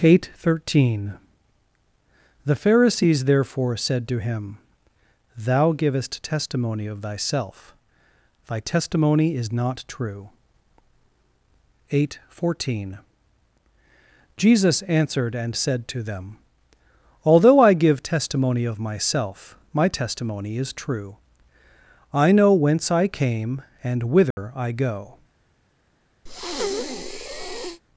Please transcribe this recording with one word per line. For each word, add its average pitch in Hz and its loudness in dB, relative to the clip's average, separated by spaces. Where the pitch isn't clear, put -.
Eight 170 6
thirteen. 123 0
The 143 0
Pharisees 202 4
therefore 131 0
said 123 -4
to 123 -4
him: 104 -6
Thou 131 2
givest 139 -4
testimony 117 -4
of 104 -10
thyself. 104 -8
Thy 113 -6
testimony 156 0
is 117 -6
not 120 -4
true. 101 -10
Eight 143 -2
fourteen. 110 -6
Jesus 190 4
answered 143 0
and 117 -6
said 123 -4
to 127 -8
them: 101 -10
Although 190 8
I 214 8
give 156 2
testimony 131 -2
of 110 -6
myself, 107 -6
my 156 2
testimony 107 -6
is 131 -6
true: 104 -8
I 147 4
know 202 8
whence 156 2
I 175 2
came 123 -4
and 123 -2
whither 123 2
I 123 -6
go. 113 -6